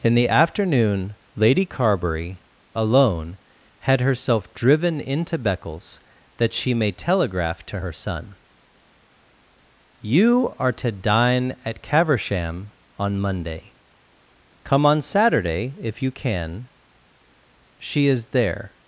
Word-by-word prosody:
In 115 0 +3
the 120 0 +4
afternoon 120 - +2 0.2
Lady 115 - +4
Carbury, 90 - -2 0.3
alone, 110 -7 +2 0.4
had 135 -1 +2
herself 125 -7 +1
driven 155 +5 +2
into 160 +5 -3
Beccles 95 - -5 0.4
that 115 -1 0
she 125 +2 0
may 110 -3 0
telegraph 95 - -1
to - - -6
her - - -6
son. - - -6 1.6
"You 230 - +3
are 130 0 +1
to 120 -1 -3
dine 120 +6 +1
at 110 0 -7
Caversham 105 - 0 0.3
on 100 0 -2
Monday. 90 -5 -5 0.9
Come 140 +2 +2
on 150 +1 +5
Saturday 125 - +2
if 115 +4 -7
you 130 0 -1
can. 110 - -5 1.1
She 145 -1 0
is 125 -5 +1
there." 120 -9 -2
115 Hz, 110 wpm, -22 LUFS, 100-135 Hz, 1.6 s, on